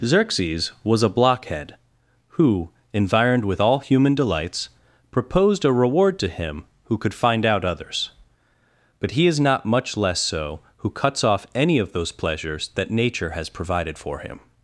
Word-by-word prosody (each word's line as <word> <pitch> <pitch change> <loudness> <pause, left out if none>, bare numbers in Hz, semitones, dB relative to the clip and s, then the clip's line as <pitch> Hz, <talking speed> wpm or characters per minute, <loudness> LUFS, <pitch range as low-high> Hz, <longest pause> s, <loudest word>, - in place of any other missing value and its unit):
Xerxes 95 - +1
was 110 +1 +2
a 115 - +5
blockhead, 125 - 0 0.5
who, 85 -4 +2 0.2
environed 110 +3 +3
with 95 -1 -2
all 130 +7 +4
human 135 +1 +3
delights, 90 - -2 0.4
proposed 195 -2 +2
a 135 - +5
reward 170 +11 +3
to - - -1
him 80 -1 -8 0.2
who 115 - -2
could 110 -2 -3
find 115 -2 +1
out 105 -4 +2
others; 85 -3 -4 0.9
but - - -4
he 170 +4 +4
is 155 -4 +2
not 135 -5 +2
much 120 0 0
less 90 -3 +1
so 75 -3 -3 0.2
who - - -4
cuts - - -1
off - - +1
any 150 +5 +3
of - - -2
those 85 -1 -4
pleasures 80 -1 -5
that - - -2
nature 115 -7 -1
has 80 -1 -7
provided 85 -3 -4
for - - -9
him. - - -13
110 Hz, 165 wpm, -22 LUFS, 85-130 Hz, 0.9 s, a